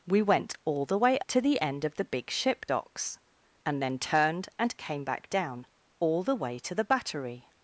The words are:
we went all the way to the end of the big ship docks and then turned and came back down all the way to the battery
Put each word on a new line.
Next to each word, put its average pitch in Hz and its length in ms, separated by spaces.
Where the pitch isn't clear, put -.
we 196 140
went 196 340
all 143 200
the 190 120
way 247 300
to 247 140
the 285 200
end 143 220
of 151 120
the 196 100
big - 240
ship - 380
docks - 520
and 143 160
then 131 180
turned 160 500
and 233 180
came 143 280
back - 240
down 143 380
all 165 240
the 269 120
way 123 240
to - 160
the 208 100
battery 131 640